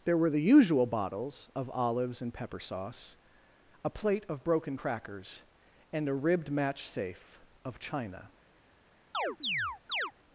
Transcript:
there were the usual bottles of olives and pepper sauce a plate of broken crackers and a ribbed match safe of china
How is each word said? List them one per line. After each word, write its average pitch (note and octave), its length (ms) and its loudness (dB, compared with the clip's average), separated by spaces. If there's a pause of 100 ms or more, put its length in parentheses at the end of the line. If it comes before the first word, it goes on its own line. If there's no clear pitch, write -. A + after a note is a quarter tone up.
there E3+ 140 4
were D#3+ 140 4
the D3+ 100 2
usual E3 460 8
bottles A2 640 -4
of C3 180 -4
olives B2 500 -2
and A#2+ 120 -6
pepper G#2+ 260 -10
sauce G2 580 -10 (680)
a D3+ 60 -2
plate G#3 400 0
of D3 160 -8
broken D#3+ 320 0
crackers A2 680 -8 (480)
and D3+ 160 -2
a C3+ 60 0
ribbed D3+ 380 0
match C#3+ 360 -2
safe - 520 -8 (260)
of - 140 -10
china G2+ 500 -8 (2000)